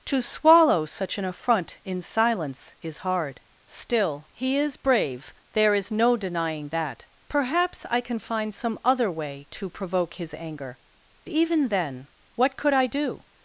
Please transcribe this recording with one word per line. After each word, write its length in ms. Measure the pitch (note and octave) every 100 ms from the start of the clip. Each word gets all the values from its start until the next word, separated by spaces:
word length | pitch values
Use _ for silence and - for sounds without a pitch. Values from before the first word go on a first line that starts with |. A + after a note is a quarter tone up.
To 140 | - C4+
swallow 680 | - - D#4 E4 D#4+ F3+ D#3
such 320 | - F#3 -
an 60 |
affront 520 | F#3+ - - G#3+ E3 -
in 160 | F#3+ F3+
silence 720 | E3+ - A3+ A3 D3 C3 - -
is 180 | E3 D3+
hard. 400 | F#3 F#3 D3 - _ _ _
Still, 600 | - - A#3 F#3 D3 -
he 260 | - C4 C#4
is 180 | D4
brave, 580 | - C4+ A#3+ D3+ B2+ - - _
there 220 | G#3+ G#3+
is 160 | G3+ F#3+
no 260 | G#3+ A#3+ A#3+
denying 520 | F#3+ F3 E3 D#3 D3
that; 360 | E3 D3+ A#2+ - _ _
perhaps 580 | D4 B3+ E4 F4+ - -
I 140 | B3
can 160 | B3 A3+
find 340 | - A3+ G#3+
some 280 | - A#3 A3
other 280 | - B3+ A3
way 340 | D#3+ D3+ C#3 C#3+
to 180 | - F#3+
provoke 460 | - F#3 F#3 E3+
his 180 | - E3
anger. 460 | - E3 D3+ C3+ B2 _ _ _ _ -
Even 400 | D4+ E4 E4 C4
then, 400 | G3 D3+ B2+ C3+ _ _
what 220 | - C4 -
could 180 | D4
I 100 | C4+
do? 400 | C4 C#4+ D4 - - _